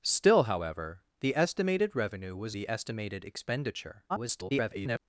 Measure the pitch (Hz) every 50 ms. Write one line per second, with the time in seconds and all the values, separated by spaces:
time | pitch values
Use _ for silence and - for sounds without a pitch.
0 | - - - - - 190 226 202 131 107 98 87 85 82 80 85 80 80 85 92
1 | _ _ _ _ - 135 131 147 170 175 - - 190 185 185 185 208 208 - 131
2 | 107 101 104 95 95 92 92 92 107 113 107 101 101 - 113 110 - - 117 107
3 | 107 101 95 95 - 101 - - - - 120 135 143 120 - - - - - 110
4 | _ _ 185 214 120 117 - - 185 185 139 139 113 107 - 101 98 110 117 110
5 | _